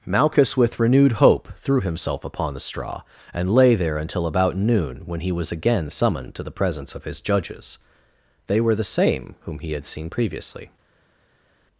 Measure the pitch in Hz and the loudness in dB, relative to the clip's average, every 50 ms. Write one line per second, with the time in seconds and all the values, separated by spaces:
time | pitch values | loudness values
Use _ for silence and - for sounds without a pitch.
0 | _ 95 92 110 135 156 - 147 135 - - 131 123 117 - - 117 117 127 139 | _ 0 2 2 2 4 4 4 4 4 4 2 2 2 2 0 2 4 6 6
1 | 139 139 120 - 143 123 87 71 - - - - - - 139 127 95 92 82 - | 6 4 4 6 6 6 6 4 0 -12 -18 -8 -2 0 0 0 0 -2 -4 -2
2 | - 82 73 - - 78 - - 85 73 69 65 - - - - - - - - | -2 -4 -4 -4 -6 -8 -4 -4 -4 -4 -4 -6 -8 -8 -6 -6 -8 -8 -10 -12
3 | - _ _ - - - - - 92 92 104 127 131 127 120 92 87 80 76 76 | -12 _ _ -20 -20 -10 -6 -4 -2 2 4 6 6 6 6 4 2 0 0 -2
4 | 78 78 - 92 85 82 76 92 92 92 71 95 101 117 120 101 80 67 64 - | -4 -2 -2 -2 -2 0 2 2 2 2 2 0 0 2 2 2 0 -2 -6 -10
5 | 82 85 85 80 82 92 87 85 82 - 87 80 - 120 120 95 80 73 - - | -10 -8 -8 -4 -2 -2 -2 -2 -2 -4 -4 -2 0 0 0 0 -2 -4 -2 0
6 | 117 113 85 67 64 - - - 76 76 - - 101 92 78 73 69 - - - | 0 0 0 -2 -6 -10 -10 -10 -10 -10 -4 -2 -2 -2 -2 -4 -8 -10 -12 -10
7 | - 78 71 - - - - 101 - - - 82 - - - _ _ _ _ _ | -8 -8 -10 -6 -2 0 0 0 0 -4 -12 -10 -10 -12 -12 _ _ _ _ _
8 | _ _ _ _ _ _ _ _ _ - 101 113 117 113 110 101 110 - - - | _ _ _ _ _ _ _ _ _ -2 0 2 2 2 2 2 0 -2 0 2
9 | 190 156 85 67 - - - _ _ 82 78 76 76 78 76 73 69 - - 78 | 2 2 2 -2 -6 -14 -18 _ _ -10 -8 -6 -6 -6 -6 -6 -6 -6 -8 -6
10 | 80 82 - - 120 95 - 58 - - - - - - _ _ _ _ _ _ | -8 -6 -2 -2 -2 -2 -4 -6 -8 -8 -10 -12 -16 -18 _ _ _ _ _ _
11 | _ _ _ _ _ _ _ _ _ _ _ _ _ _ _ | _ _ _ _ _ _ _ _ _ _ _ _ _ _ _